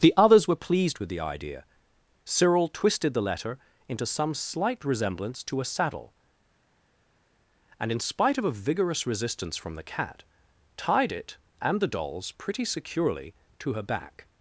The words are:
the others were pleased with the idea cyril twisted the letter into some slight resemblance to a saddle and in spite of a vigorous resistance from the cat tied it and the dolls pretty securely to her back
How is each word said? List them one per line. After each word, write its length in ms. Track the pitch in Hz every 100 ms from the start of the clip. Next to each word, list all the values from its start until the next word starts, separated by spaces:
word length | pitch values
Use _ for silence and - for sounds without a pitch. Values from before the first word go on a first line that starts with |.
the 140 | 160 -
others 300 | 214 220 -
were 80 |
pleased 420 | 165 - 180 180 -
with 120 | 90
the 100 | 87
idea 440 | 78 73 73 67 _ _ _ _ _ _
cyril 440 | - - 180 175 170
twisted 440 | - 208 - 151
the 80 | 120
letter 380 | 98 90 110 131 _ _ -
into 200 | 117 117
some 260 | - 151
slight 500 | 147 - 156 208 247
resemblance 600 | 143 113 104 90 104 127
to 180 | - 131
a 40 |
saddle 500 | 131 - 160 73 58 _ _ _ _ _ _ _ _ _ _ _ _ _ _ _ _ -
and 140 | 113
in 80 | 117
spite 380 | - - 233 269
of 60 |
a 120 | 202 107
vigorous 480 | 101 170 180 160
resistance 540 | 123 104 117 - 87 -
from 160 | 82
the 80 | 80
cat 400 | - - 101 - - _ _ _ _ -
tied 340 | - 220 240
it 240 | 87 - - _ _
and 200 | 131 196
the 120 | 180
dolls 380 | 98 73 82 -
pretty 320 | - - 202
securely 720 | - - - 160 165 76 67 _ _ _
to 160 | 147
her 80 | 98
back 440 | 92 107 78 - - _